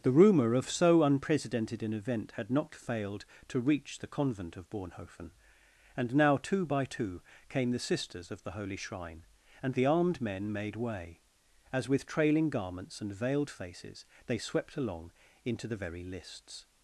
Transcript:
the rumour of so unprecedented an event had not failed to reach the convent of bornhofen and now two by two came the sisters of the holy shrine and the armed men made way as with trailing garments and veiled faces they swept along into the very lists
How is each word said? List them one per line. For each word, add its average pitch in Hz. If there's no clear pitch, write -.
the 135
rumour 143
of 127
so 170
unprecedented 127
an 107
event 110
had 107
not 147
failed 104
to 135
reach 135
the -
convent 101
of 90
bornhofen 90
and 123
now 147
two 196
by 139
two 92
came 123
the 120
sisters -
of 101
the 92
holy 98
shrine 85
and 131
the 127
armed 170
men 104
made 104
way 98
as 127
with 135
trailing 156
garments 92
and 101
veiled 139
faces 98
they 117
swept -
along 87
into 117
the 113
very 90
lists -